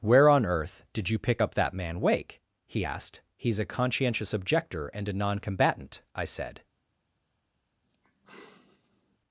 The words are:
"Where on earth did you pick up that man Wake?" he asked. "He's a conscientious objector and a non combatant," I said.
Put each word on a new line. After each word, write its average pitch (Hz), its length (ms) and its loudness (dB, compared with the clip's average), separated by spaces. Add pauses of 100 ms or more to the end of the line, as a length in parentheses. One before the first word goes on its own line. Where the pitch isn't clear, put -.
"Where 131 260 8
on 139 180 6
earth 82 340 -2 (120)
did 101 180 -4
you 110 80 0
pick - 240 0
up 104 140 0
that 90 180 0
man 87 260 -4
Wake?" 135 420 -2 (240)
he 101 200 -4
asked. 78 400 -6 (120)
"He's 110 240 -2
a 104 60 -2
conscientious 123 720 -2
objector 92 540 -2
and 101 200 -6
a 98 40 -4
non 101 260 0
combatant," - 640 -2 (140)
I 90 80 -4
said. - 380 -4 (2750)